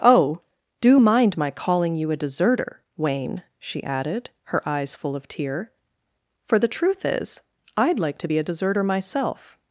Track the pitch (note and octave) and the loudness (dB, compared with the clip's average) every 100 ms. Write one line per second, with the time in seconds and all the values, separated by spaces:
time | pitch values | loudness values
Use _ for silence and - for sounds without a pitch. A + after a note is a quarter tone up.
0 | - A#3+ C#3+ D#3+ _ _ _ _ A#3+ C#4 | 8 6 4 -2 _ _ _ _ 4 6
1 | G#3+ A#3 A3+ E3 D3 C#3 - F3+ E3+ D#3+ | 6 6 2 0 -4 -4 -2 0 0 -2
2 | D#3 D3+ C#3+ - F#3+ B3+ - - _ - | -2 -4 -4 0 0 0 -4 -12 _ -4
3 | D#3 C#3 C3+ F3+ - _ - - - C3+ | -4 -2 -4 -8 -12 _ -10 -10 -6 -4
4 | C#3 G#3+ - _ - E3+ - D3 C#3 - | -4 -6 -8 _ -6 -4 -2 -4 -6 -6
5 | D3 C#3 - - C#3 C#3+ A3+ _ _ _ | -6 -6 -10 -8 -6 -6 -8 _ _ _
6 | _ _ _ _ _ G#3+ A3+ - F4+ F#4+ | _ _ _ _ _ 0 0 0 -2 0
7 | - - - - _ _ _ - C4+ D4 | -2 -4 -6 -14 _ _ _ -2 0 0
8 | D#3 - D#3 D#3 D#3 E3 F#3+ G3 G3 F#3+ | -2 -4 -2 -2 -2 -4 -2 0 0 -2
9 | F#3+ C#4 G3+ - - _ _ | -4 -4 -4 -6 -16 _ _